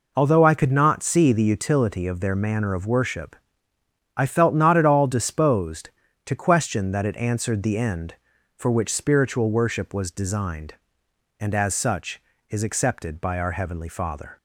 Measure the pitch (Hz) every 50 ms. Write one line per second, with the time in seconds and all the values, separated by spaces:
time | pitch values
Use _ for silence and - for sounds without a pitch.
0 | _ _ _ - 147 139 160 165 160 156 156 - 156 131 131 143 147 156 - -
1 | - - - 175 170 139 113 107 110 107 107 - - - 151 139 123 101 - 95
2 | 87 90 90 87 95 98 95 98 101 107 110 107 107 101 95 90 95 107 120 127
3 | 123 - - 87 76 - - _ _ _ _ _ _ _ _ _ _ _ _ _
4 | _ _ _ - 135 131 - 175 170 160 110 156 156 160 170 170 156 151 143 143
5 | 143 131 127 120 - - - - 160 151 123 101 87 80 80 - - - _ _
6 | _ _ _ _ _ - 135 - - - 170 165 - - - 110 95 95 95 101
7 | 101 104 92 - 120 120 120 113 - - 113 101 95 110 101 107 123 117 92 82
8 | 82 82 - _ _ _ _ _ _ _ _ _ - 123 117 117 107 - - -
9 | - 147 147 143 135 120 - 127 113 110 107 117 117 113 - - 95 _ - 101
10 | 95 90 _ - 101 92 104 104 101 90 80 78 78 78 - _ _ _ _ _
11 | _ _ _ _ _ _ _ _ 107 104 101 104 101 98 90 - - 123 101 82
12 | - - - - _ _ _ _ _ _ - 104 110 107 - - - 127 - -
13 | - 82 78 80 - 92 90 90 87 90 87 101 95 82 87 82 82 82 - -
14 | 92 82 76 71 - - - _